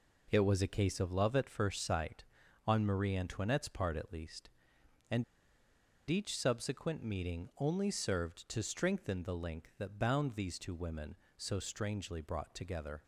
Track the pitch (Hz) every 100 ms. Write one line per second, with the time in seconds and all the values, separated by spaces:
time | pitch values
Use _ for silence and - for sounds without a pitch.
0 | _ _ - 107 98 98 95 - 98 -
1 | 90 92 104 135 - - 101 - - 87
2 | 80 - - - - - - 110 104 98
3 | 98 95 90 - 98 143 - - 87 78
4 | - 80 78 - - _ _ _ _ _
5 | _ 117 117 _ _ _ _ _ _ _
6 | - 180 202 - 131 117 - 135 - 156
7 | 110 98 87 85 87 - 143 185 202 -
8 | - 92 85 - - 117 101 - 180 196
9 | - 92 87 87 85 80 - - 98 104
10 | 113 139 143 107 95 - - 85 85 80
11 | 76 82 _ _ - 98 - - 104 104
12 | - 85 76 80 - - 87 80 73 76